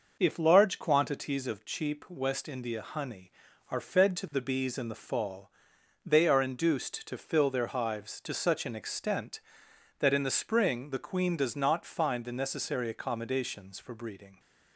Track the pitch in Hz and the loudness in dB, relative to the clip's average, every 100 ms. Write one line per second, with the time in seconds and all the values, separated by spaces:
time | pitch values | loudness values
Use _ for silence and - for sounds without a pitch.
0 | _ _ 170 - 160 185 208 - - 143 | _ _ 0 4 8 8 8 2 2 2
1 | 143 143 - 139 127 104 - - 151 147 | 2 -4 -4 -4 -4 -6 -8 -6 -4 -4
2 | - 170 135 131 - 131 120 110 - 156 | -10 -4 -2 -2 -6 -6 -4 -6 -6 -6
3 | 135 98 92 _ - _ _ 127 - 180 | -6 -10 -16 _ -20 _ _ -6 2 6
4 | 196 180 170 139 123 131 131 123 117 107 | 6 4 -2 -2 0 -2 -2 -2 -6 -8
5 | - 127 104 95 101 _ _ _ _ _ | -4 -2 -2 -6 -16 _ _ _ _ _
6 | - 151 165 135 131 127 165 139 - - | 2 4 6 4 2 0 0 0 -4 -12
7 | - - - 160 143 127 113 131 113 107 | -10 -12 0 2 2 2 -2 -2 -2 -4
8 | 101 - - 139 175 156 139 110 - - | -8 -12 -8 -2 0 0 -2 -6 -8 -6
9 | 208 170 110 - _ - - - _ _ | -4 -4 -6 -16 _ -20 -20 -20 _ _
10 | 143 139 139 - - 226 190 120 143 131 | 2 2 0 -4 0 0 2 -2 -6 -8
11 | - 185 180 165 131 143 139 170 - - | -4 -2 0 0 -2 2 2 0 -2 -2
12 | 151 123 120 123 135 139 - 135 120 113 | 0 0 -4 -4 -4 -6 -4 -2 -2 -4
13 | - 117 117 131 123 - 95 95 - 113 | -4 -4 -2 -2 -2 -8 -14 -14 -14 -10
14 | 117 98 98 98 _ _ _ | -10 -10 -18 -20 _ _ _